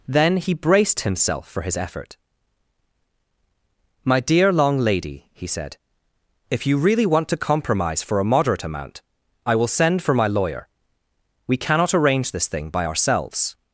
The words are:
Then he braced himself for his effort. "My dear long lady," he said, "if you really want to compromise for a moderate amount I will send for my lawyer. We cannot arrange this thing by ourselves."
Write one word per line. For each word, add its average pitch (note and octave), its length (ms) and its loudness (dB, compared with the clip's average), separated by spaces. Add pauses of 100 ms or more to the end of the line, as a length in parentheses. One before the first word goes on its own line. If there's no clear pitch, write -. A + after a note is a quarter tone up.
Then D#3 300 2
he F3+ 160 -2
braced F#3+ 480 2
himself F2+ 460 -2
for - 140 -6
his F2 160 -4
effort. F2 400 -8 (1900)
"My C3 160 2
dear F3 320 4
long C#3+ 280 2
lady," F2+ 540 -2
he - 140 -10
said, D2 300 -8 (720)
"if - 160 -4
you C#3 120 2
really G#3+ 280 2
want D#3+ 240 2
to E3 80 -2
compromise G2 640 -2
for G#2 160 -2
a G2 60 0
moderate B2 380 2
amount D2 380 -10 (440)
I A#2 100 0
will A2+ 120 2
send E3+ 360 0
for D3 100 0
my A#2 140 2
lawyer. F#2 400 -2 (800)
We B2+ 100 0
cannot E3 360 0
arrange C#3 380 2
this F2 160 -4
thing D#2 220 -6
by F2 160 -2
ourselves." D#2+ 720 -4 (180)